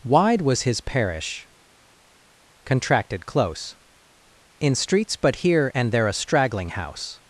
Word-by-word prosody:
Wide 175 Hz, -, +4 dB
was 135 Hz, -6 st, +1 dB
his 120 Hz, -4 st, 0 dB
parish, 90 Hz, -, -4 dB, 1.2 s
contracted 130 Hz, -2 st, 0 dB
close -, -, -2 dB, 0.9 s
In 140 Hz, -3 st, +2 dB
streets 195 Hz, -, +1 dB
but -, -, +2 dB
here 160 Hz, -7 st, +2 dB
and 125 Hz, -3 st, 0 dB
there 115 Hz, -2 st, +2 dB
a 100 Hz, -, 0 dB
straggling 115 Hz, -, 0 dB
house. -, -, -9 dB
130 Hz, 125 wpm, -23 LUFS, 115-155 Hz, 1.2 s, Wide